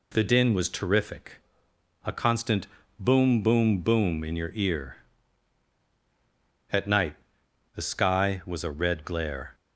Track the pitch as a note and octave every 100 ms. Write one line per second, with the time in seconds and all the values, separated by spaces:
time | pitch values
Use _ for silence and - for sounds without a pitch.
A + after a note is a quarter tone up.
0 | _ - G2+ B2 B2 G2 E2+ - F#2 G#2
1 | - - - - _ _ _ _ _ _
2 | - - A#2 A#2 - G#2 - - _ -
3 | G2 C3 C3 A#2+ G2+ A#2 A2+ G2 E2+ A2+
4 | G2 D#2+ D#2 E2 E2 G#2+ G2 D#2+ C2+ -
5 | _ _ _ _ _ _ _ _ _ _
6 | _ _ _ _ _ _ _ G2+ F#2+ G2+
7 | E2 - _ _ _ _ _ - - -
8 | G2 F#2 G2 F#2+ F2+ E2+ E2 D2 F2 E2
9 | D#2 E2+ D#2 C2+ C#2+ _ _